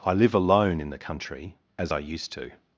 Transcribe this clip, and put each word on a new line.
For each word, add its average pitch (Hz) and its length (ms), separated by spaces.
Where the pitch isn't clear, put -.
"I 92 100
live 104 200
alone 95 480
in 73 80
the 69 80
country, 78 600
as 85 160
I 76 80
used 78 360
to. 62 240